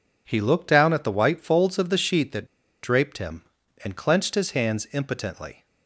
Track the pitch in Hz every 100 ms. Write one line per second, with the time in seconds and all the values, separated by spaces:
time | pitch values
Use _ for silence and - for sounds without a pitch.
0 | _ _ - 113 104 170 - 147 156 160
1 | - 98 120 165 - 160 185 185 180 190
2 | - 175 135 104 - _ _ _ - 123
3 | 143 - 85 80 _ _ _ _ 98 92
4 | - 175 - 202 185 139 113 110 - 143
5 | 139 131 101 - 73 - _ _